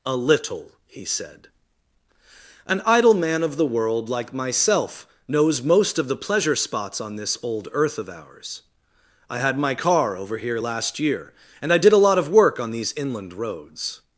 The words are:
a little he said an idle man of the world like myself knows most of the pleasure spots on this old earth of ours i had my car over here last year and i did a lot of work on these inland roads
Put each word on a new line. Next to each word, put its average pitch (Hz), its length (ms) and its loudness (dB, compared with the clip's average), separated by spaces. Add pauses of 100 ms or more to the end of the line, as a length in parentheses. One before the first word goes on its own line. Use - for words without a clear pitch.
a 131 100 -2
little 123 720 0
he - 180 -18
said - 440 -10 (1160)
an 190 220 -2
idle 233 260 6
man 160 300 0
of 151 120 -4
the 151 120 2
world 113 420 -2
like 120 240 -6
myself 131 720 0 (220)
knows 151 340 2
most 170 380 4
of 143 80 -4
the 127 80 -2
pleasure 160 400 -2
spots 104 440 -4
on 104 180 -8
this 104 260 -6
old 110 280 -6
earth 147 280 -2
of 92 100 -10
ours 71 540 -16 (640)
i 123 80 -6
had 131 220 -2
my 139 160 0
car 139 420 2
over 98 220 -6
here 117 200 -4
last 117 440 -6
year 120 320 -2 (280)
and 156 120 0
i 175 40 4
did 185 140 8
a 208 120 6
lot 196 140 4
of 147 120 -2
work 190 320 6
on 113 100 -4
these 113 220 -6
inland 113 400 -6
roads 90 680 -8 (180)